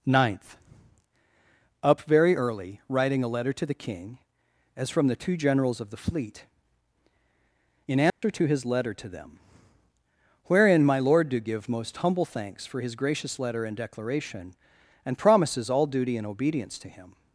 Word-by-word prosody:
Ninth. 130 - +2 1.3
Up 145 +1 +5
very 160 +4 +5
early, 100 -5 -5
writing 130 0 +1
a - - -3
letter 120 +3 -2
to 170 - -5
the 145 - -4
King, 110 +1 -11 0.6
as 130 0 -4
from 155 -5 +2
the 120 - -1
two 180 -1 -3
Generals 135 -5 +1
of 110 -3 -10
the 110 - -12
fleet, 120 -9 -7 1.4
in 135 -1 0
answer 180 +9 +2
to 175 - -1
his 145 -5 0
letter 125 -2 -1
to 95 - -13
them, - - -17 1.1
wherein 185 -4 +7
my 135 -1 +4
Lord 150 +3 +4
do 125 -2 -1
give 110 +1 -7
most 115 -1 -5
humble 175 0 0
thanks 105 -9 -10
for 130 -2 -8
his 120 -2 -6
gracious 140 +2 -4
letter 120 -3 -4
and 110 -1 -7
declaration; 110 -4 -7 0.5
and 130 -1 -4
promises 165 - +4
all 140 +4 +3
duty 125 -4 -2
and 110 - -7
obedience 125 +2 -4
to - - -16
him. 95 -1 -23
130 Hz, 165 wpm, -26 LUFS, 115-150 Hz, 1.4 s, wherein